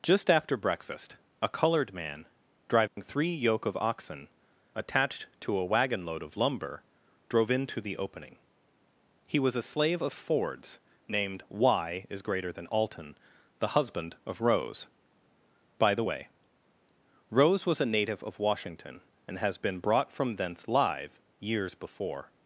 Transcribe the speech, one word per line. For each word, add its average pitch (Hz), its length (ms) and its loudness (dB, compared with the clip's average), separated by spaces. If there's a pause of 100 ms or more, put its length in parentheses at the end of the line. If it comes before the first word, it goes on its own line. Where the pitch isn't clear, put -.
Just 190 280 4
after 151 260 4
breakfast - 600 -2 (260)
a 107 60 0
colored 156 440 2
man, 78 340 -8 (400)
driving 110 360 4
three 160 280 -2
yoke 117 360 2
of 98 100 -2
oxen, 85 520 -4 (440)
attached - 540 0 (140)
to 107 140 0
a 92 100 0
wagon 110 420 0
load 80 160 -4
of 76 120 -14
lumber, 101 460 -2 (480)
drove 113 220 4
into 131 280 0
the 101 180 -8
opening. - 400 -8 (920)
He - 100 -2
was 131 180 2
a 123 60 0
slave 160 420 -2
of 139 120 -2
Ford's, 82 680 -4 (300)
named 101 400 -2
Y 92 600 2
is 98 140 -8
greater 90 300 -4
than 87 140 -10
alton, 98 500 -2 (420)
the - 200 -2
husband 87 360 -4 (100)
of - 140 -6
Rose. 92 480 2 (920)
By 104 160 6
the 113 100 -2
way. 73 260 -4 (1000)
Rose 151 340 4
was 165 160 0
a 135 60 2
native 107 360 0
of 107 160 -10
Washington, 101 640 -2 (260)
and 92 120 -8
has 98 180 0
been 92 220 -4
brought 113 340 2
from 120 240 -2
thence 90 320 -6
live 85 520 0 (200)
years 104 340 -2
before. - 580 -8 (120)